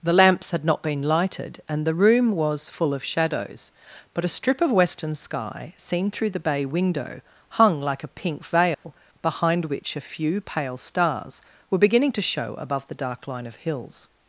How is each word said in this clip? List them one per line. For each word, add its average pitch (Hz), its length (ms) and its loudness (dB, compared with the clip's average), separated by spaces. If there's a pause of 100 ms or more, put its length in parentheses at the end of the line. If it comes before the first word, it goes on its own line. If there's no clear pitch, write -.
The 170 100 2
lamps 185 380 6
had 151 140 -2
not 156 160 2
been 143 220 -2
lighted, 165 640 -2
and 151 160 -2
the 160 80 2
room 226 380 4
was 151 380 -2
full 151 240 0
of 135 100 -4
shadows; 156 680 -4 (420)
but 175 120 -2
a - 20 2
strip - 340 0
of 330 100 4
western 175 440 2
sky, 123 600 -8
seen 180 340 -2
through 214 200 -2
the 180 100 -4
bay 143 260 0
window, 160 560 -2 (280)
hung 170 320 4
like 139 220 -4
a 131 40 -10
pink - 380 -6
veil 165 480 2 (280)
behind 165 440 0
which - 300 -6
a 143 60 -6
few 160 400 -2
pale 131 360 -4
stars - 640 -2 (280)
were 190 80 2
beginning 226 360 4
to 202 80 0
show 117 360 -2
above 139 300 -4
the 143 60 -10
dark 127 340 -6
line 123 180 -6
of 117 100 -12
hills. - 520 -8 (200)